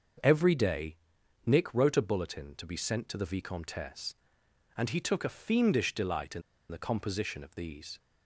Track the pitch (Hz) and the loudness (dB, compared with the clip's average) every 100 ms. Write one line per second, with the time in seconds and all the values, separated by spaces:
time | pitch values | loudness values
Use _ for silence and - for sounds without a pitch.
0 | _ - 131 151 180 151 101 76 80 - | _ 2 4 6 6 6 2 2 -4 -10
1 | _ _ _ _ - 143 - 117 143 - | _ _ _ _ 4 4 4 2 4 4
2 | 98 101 85 - 71 69 82 87 - 117 | 0 -2 -2 -8 -12 -14 -10 -6 -4 -4
3 | - 101 92 95 - 87 80 - 73 - | -4 -6 -4 -4 -4 -8 -6 -8 -10 -10
4 | - - _ _ _ _ _ - 117 156 | -14 -14 _ _ _ _ _ -6 -2 -2
5 | - 190 - - - 233 233 131 92 - | -2 -2 -2 -8 0 4 4 4 0 -2
6 | 95 78 76 87 - _ - 85 - 113 | -2 -2 -6 -10 -12 _ -14 -10 -2 -2
7 | 107 95 104 76 71 - 85 71 - - | -2 -4 -4 -8 -12 -10 -8 -10 -14 -18
8 | _ _ | _ _